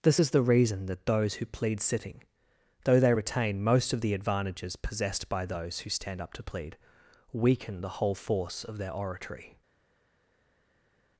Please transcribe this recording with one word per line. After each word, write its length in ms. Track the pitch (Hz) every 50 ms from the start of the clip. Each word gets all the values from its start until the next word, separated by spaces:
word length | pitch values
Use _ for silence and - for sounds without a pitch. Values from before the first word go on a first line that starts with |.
| -
This 160 | 160 151
is 140 | - 165 135
the 120 | - 143 123
reason 420 | 123 120 123 123 113 104 95 98
that 220 | 92 92 90 _
those 280 | - 113 110 107 104 -
who 100 | - 117
plead 360 | - - - 117 110 110 104
sitting, 420 | - - 127 110 - 98 - - - _ _ _ _ _ _ _ _ _ _ _ _
though 160 | 131 127 127
they 120 | 131 123
retain 540 | 120 110 101 - - 123 117 107 101 98 101
most 300 | 110 120 127 - - -
of 80 | 117
the 100 | 110 107
advantages 640 | 101 95 98 113 101 98 98 98 90 - - 90 -
possessed 500 | - - - 107 101 107 95 95 - -
by 200 | - 98 92 92
those 340 | 92 92 85 85 87 - -
who 100 | - 104
stand 300 | - - - 98 95 90
up 140 | 87 - -
to 80 | -
plead, 340 | - - - 92 76 80 90 _ _ _ _ _ _ _ _ _ _ _
weaken 500 | - 117 113 123 131 - - - 101 90
the 200 | 90 - - -
whole 160 | 110 101 98
force 480 | - - - 110 95 90 87 - - -
of 140 | - 107 104
their 140 | 98 95
oratory. 640 | 73 98 101 95 90 - - - 71 62 - - - _ _ _ _ _ _ _ _ _ _ _ _ _ _ _ _ _ _ _ _ _ _ _ _ _ _ _ _ _ _ _ _